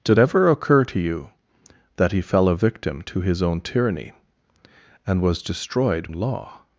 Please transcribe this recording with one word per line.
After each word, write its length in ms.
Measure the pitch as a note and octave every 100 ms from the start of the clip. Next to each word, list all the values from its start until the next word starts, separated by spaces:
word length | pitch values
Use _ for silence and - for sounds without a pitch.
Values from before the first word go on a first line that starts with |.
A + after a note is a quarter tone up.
Did 160 | - A2
ever 300 | C3+ F#3+ F#3
occur 360 | D3 - C#3+
to 160 | B2 G2
you 300 | E2+ E2 C2+ _ _ _ _ _ _ -
that 160 | F2+
He 80 | G2
fell 280 | F2+ G2 F#2+
a 80 | F2
victim 460 | - - F2+ C#2+
to 180 | - F#2
His 220 | F#2 F2
own 180 | F2 E2+
tyranny, 520 | - B2 A#2+ D#2+ A1 _ _ _ _ _ _ _ _ _ -
and 160 | F#2
was 200 | F2+ E2+
destroyed 680 | - E2+ - B2 C3 E2 D#2+
law! 500 | E2 A#2+ A2 - - _